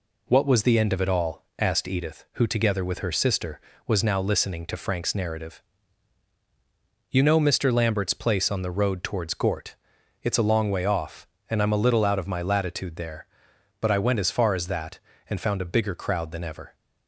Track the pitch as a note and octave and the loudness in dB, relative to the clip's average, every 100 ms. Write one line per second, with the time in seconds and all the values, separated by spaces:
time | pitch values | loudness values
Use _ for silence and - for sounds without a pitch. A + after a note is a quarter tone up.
0 | _ _ _ B2+ C#3 A#2+ B2 A2+ G#2+ F#2+ | _ _ _ 2 4 2 4 4 2 0
1 | F#2 F#2 E2 D#2+ _ - G2+ F2 - F#2 | 2 0 0 -6 _ -2 0 0 -2 -4
2 | E2 - - - A#2 G#2+ G#2 F#2+ F2+ F2+ | -4 -10 -20 -2 -2 2 0 0 -2 -4
3 | F#2 - C3 - E2 D2+ - - - G#2+ | -4 -2 -2 -2 -6 -10 -18 -16 -2 0
4 | G#2 F#2+ F#2+ G2+ G2 F2 E2 F2 - F2+ | 2 0 0 0 -2 -6 -6 -6 -4 -4
5 | E2+ G#2 F2 D#2+ D#2+ - _ _ _ _ | -2 -4 -4 -6 -10 -14 _ _ _ _
6 | _ _ _ _ _ _ _ _ _ _ | _ _ _ _ _ _ _ _ _ _
7 | _ C3 D3 D#3+ D3 - C3+ A#2+ A#2 G#2 | _ 4 6 6 4 2 2 4 2 2
8 | G2 - A#2+ G2+ - G2 F#2 F2+ G2+ F#2 | -2 -2 0 0 0 -2 -2 0 0 0
9 | - F#2+ E2 - A2+ E2 - - _ _ | -4 -4 -4 0 0 0 -8 -20 _ _
10 | _ _ A#2+ - G#2+ A2 G#2+ G2 F#2 G2 | _ _ -2 0 2 2 2 0 0 -2
11 | D#2 - - _ _ G#2+ G#2 G#2 A#2 A2+ | -4 -14 -20 _ _ 0 2 2 4 4
12 | G2+ G2 F2+ F2+ F2+ G2+ F#2 - F2+ D#2+ | 2 0 -2 -2 0 0 0 -6 -8 -6
13 | E2 D#2 - _ _ _ _ _ G#2+ G2+ | -8 -10 -18 _ _ _ _ _ 0 2
14 | A2 A#2 F#2 - A2 F#2+ F2 F2 D#2+ - | 2 0 -2 0 0 0 -4 -6 -6 -14
15 | _ _ _ G2+ G#2+ G2 F2 A#2+ G2+ F2+ | _ _ _ -4 -2 -2 0 -2 -2 -6
16 | - F2 E2 E2+ E2+ D2 D2 _ _ _ | -2 -2 -2 -6 -8 -8 -16 _ _ _